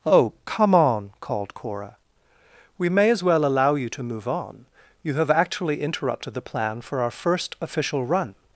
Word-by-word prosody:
"Oh, - - +6
come 210 -3 +3
on," 120 - +4
called 100 -1 -5
Cora. 100 -3 -9 0.8
"We 175 -1 0
may 200 +4 +5
as 235 -5 +3
well 165 -4 +4
allow 135 +1 +4
you 130 -5 -3
to 130 +2 -8
move 115 -3 -8
on. - - -5 0.4
You 150 - -2
have 160 0 +1
actually 165 -1 +1
interrupted 150 +2 -4
the - - -6
plan 110 +1 -4
for 130 +2 -4
our 120 0 0
first 175 +4 -2
official 150 -5 -2
run.' 160 - -1
145 Hz, 175 wpm, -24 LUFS, 120-170 Hz, 0.8 s, Oh